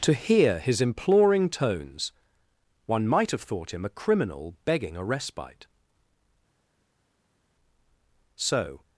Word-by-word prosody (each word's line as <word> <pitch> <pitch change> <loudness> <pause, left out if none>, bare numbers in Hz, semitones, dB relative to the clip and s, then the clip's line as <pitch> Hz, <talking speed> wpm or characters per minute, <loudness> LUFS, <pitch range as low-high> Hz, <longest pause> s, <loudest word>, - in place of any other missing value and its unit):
To 155 - +5
hear 220 +8 +4
his 125 -1 0
imploring 190 - +4
tones, 75 - -3 0.8
one 110 -1 0
might 215 - +3
have - - -4
thought 85 -5 -8
him 90 +2 -8
a - - -4
criminal 100 - -2
begging 155 - -2
a 90 - -8
respite. 135 +5 -7 2.7
So 70 - -2
125 Hz, 105 wpm, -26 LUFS, -, 2.7 s, To